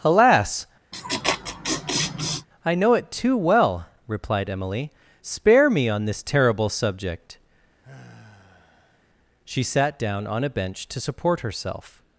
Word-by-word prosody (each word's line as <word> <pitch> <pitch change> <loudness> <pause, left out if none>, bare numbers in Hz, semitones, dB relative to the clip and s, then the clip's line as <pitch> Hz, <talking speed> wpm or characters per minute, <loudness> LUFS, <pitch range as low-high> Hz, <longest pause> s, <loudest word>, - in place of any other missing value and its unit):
"Alas! 220 +11 +5 2.0
I 165 +1 +1
know 215 +6 +5
it - - 0
too 255 +2 0
well," 95 - +3 0.2
replied 105 -2 -4
Emily: 100 +9 -6 0.3
"spare 260 +7 +5
me 140 - +2
on 105 -1 -1
this 105 -1 -4
terrible 115 -7 +2
subject!" 95 -5 -5 2.0
She 130 - -3
sat 140 +4 0
down 105 -2 -4
on 110 +7 -3
a - - -2
bench 95 -6 -6
to 130 - -8
support 170 +7 -2
herself. 110 -6 -9
120 Hz, 115 wpm, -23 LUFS, 100-165 Hz, 2.0 s, Alas